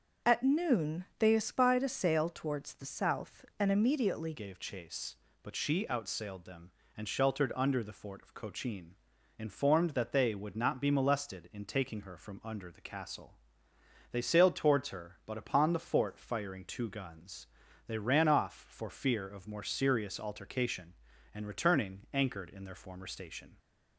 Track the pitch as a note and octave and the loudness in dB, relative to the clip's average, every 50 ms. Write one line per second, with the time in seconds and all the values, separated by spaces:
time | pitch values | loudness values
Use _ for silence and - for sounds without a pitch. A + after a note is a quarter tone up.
0 | _ _ _ _ _ A#3+ A#3+ A#3+ A#3 C4+ C#4+ E4 F4 D#4+ C4 F3+ D#3 D3+ D#3 E3+ | _ _ _ _ _ 4 4 4 4 2 4 4 4 4 2 2 2 -2 -2 -4
1 | F3+ _ _ _ A3 A3 A3 A3 G#3+ - - - B3+ B3 B3+ B3 C4 C4 - - | -8 _ _ _ 4 4 4 4 2 -2 0 2 4 4 4 2 0 -2 -4 0
2 | - E3+ D#3+ D#3 D#3 F3 - - - D#3 D3 C#3+ - - - _ - - - - | 2 2 4 4 2 0 -4 -6 -4 -4 -4 -4 -6 -10 -14 _ -14 -12 -6 -2
3 | G3+ E3+ C#3+ C3 - - - - - - _ _ G3+ G3 G3 G3+ G#3+ B3 D4 C4+ | 0 0 0 0 -4 -10 -14 -20 -20 -20 _ _ 4 4 6 6 4 4 4 4
4 | B3 G3 B2+ F#2 D#3+ E3 D#3 C3 G#2 G2 F#2 _ - - - F#2 E2+ D#2+ - - | 2 2 2 0 -4 -6 -4 -6 -8 -8 -8 _ -10 -8 -8 -10 -10 -10 -10 -10
5 | - - - _ _ _ _ _ _ G#2+ - - - - D3+ F#3 G#3 - C3 A#2 | -10 -10 -12 _ _ _ _ _ _ -10 -6 -4 0 0 0 0 0 0 -2 -2
6 | G#2 - - - A2 G2+ F#2+ F#2 E2+ - F2+ E2+ E2+ F2+ _ _ _ _ _ - | -2 -4 -6 -6 -6 -6 -8 -10 -12 -14 -14 -14 -16 -18 _ _ _ _ _ -8
7 | A2 - - - C3+ C#3 C3 - C#3+ A#2+ - B2+ C3 C#3 C3+ B2 A2 G2+ G2+ - | -6 -4 2 4 4 4 4 2 0 0 0 0 0 2 2 0 -2 -4 -10 -10
8 | - G#2 G2 - - - _ - - G2+ G2 - - B2+ G#2+ F#2+ E2+ E2 F2+ _ | -10 -10 -10 -12 -16 -18 _ -10 -10 -8 -8 -4 -4 -4 -4 -6 -10 -14 -20 _
9 | _ _ _ _ _ _ _ - A2+ G#2 - - C#3 C#3+ D3+ E3 F3 E3 C#3 C3 | _ _ _ _ _ _ _ -8 -8 -8 -4 0 4 4 4 4 4 2 2 0
10 | A#2 - - C#3 C3 A#2 G#2 G2 G2+ G#2 F#2 A2+ A#2 C3+ C#3 B2+ C3+ C#3+ C#3+ C#3 | -2 2 2 4 4 4 2 -2 -6 -6 -2 0 0 0 0 2 0 2 2 4
11 | C3 C#3 C#3+ - - - G2 F2 D#2+ - - G#2 G2+ - - C3+ C3 - A#2 G#2 | 4 2 2 2 0 -8 -10 -12 -12 -12 -10 -10 -10 0 0 0 0 0 -4 -8
12 | G2+ G2 F2+ F#2 - - G2 F#2+ - A2+ A2 G#2 F#2 F2 D#2+ - _ - - G2 | -8 -10 -14 -12 -12 -12 -12 -10 -8 -8 -8 -6 -8 -10 -14 -16 _ -10 -10 -10
13 | F#2 - - - D#2+ C2 - _ _ _ _ _ _ _ _ _ _ _ - - | -8 -8 -12 -12 -14 -18 -20 _ _ _ _ _ _ _ _ _ _ _ -20 -20
14 | - _ - A#2+ A#2+ - - E3 F3+ F#3 - - - D3+ C#3+ C3+ - - G2+ F2+ | -16 _ -4 -4 -2 4 6 8 8 6 4 4 4 4 4 4 2 -4 -8 -8
15 | E2+ E2+ - _ _ - G#2+ G#2+ - - - C#3+ D3+ E3 F3 D#3 - - - C3+ | -10 -12 -18 _ _ -8 -8 -8 -4 2 4 4 4 4 2 0 -2 2 2 2
16 | A2 G2+ - - - - B2 A2 G#2 G2 F#2+ F#2 F#2 - - - A#2+ G#2+ - G#2+ | 2 2 -2 -10 -6 -4 -4 -4 -4 -6 -8 -10 -10 -10 -6 -6 -6 -4 -4 -8
17 | F#2+ E2+ E2 D#2+ E2+ G2 - - - _ _ _ - _ - - _ - A2+ A2 | -10 -10 -14 -16 -16 -16 -16 -16 -16 _ _ _ -20 _ -20 -20 _ -6 -6 -4
18 | G#2 A#2 C3+ D3+ D#3+ D#3 D3+ B2+ G2+ F#2 - - - - - - A2+ A2 - - | 0 2 4 4 6 6 6 4 4 0 -8 -18 -20 -20 -10 -8 -8 -8 -8 -2
19 | - C3+ A#2+ G#2 G2 F#2+ G2+ G2 - G#2 G#2 G#2 G2 - - - C3+ C3+ C3 A2+ | 0 0 0 0 -2 -6 -8 -10 -10 -8 -10 -8 -6 -6 -4 0 2 2 2 0
20 | G#2 F#2+ - - A2 G#2 G#2 - G2+ - - C3 B2+ A#2 - - E2+ E2+ - - | -2 -4 -8 -6 -6 -8 -8 -8 -12 -6 -2 -2 -2 -2 -2 -8 -10 -16 -20 -20
21 | - - - - - - - G#2+ G#2+ G#2 G#2 - - E3+ F3 C#3+ G#2+ F#2+ G2 G2+ | -20 -20 -20 -20 -20 -12 -10 -8 -8 -6 -8 0 2 4 4 4 2 -2 -6 -14
22 | - _ - C#3 C#3 B2+ - G#2 F2+ E2 - G2 G2 F#2+ F#2+ - - F#2+ F#2 F#2 | -14 _ 0 0 0 0 0 -6 -10 -10 -10 -10 -10 -10 -10 -12 -12 -12 -10 -10
23 | F#2+ G2 - - F#2 E2 - - D2+ - - - _ _ _ _ _ _ _ | -10 -10 -10 -10 -10 -10 -12 -14 -14 -16 -20 -20 _ _ _ _ _ _ _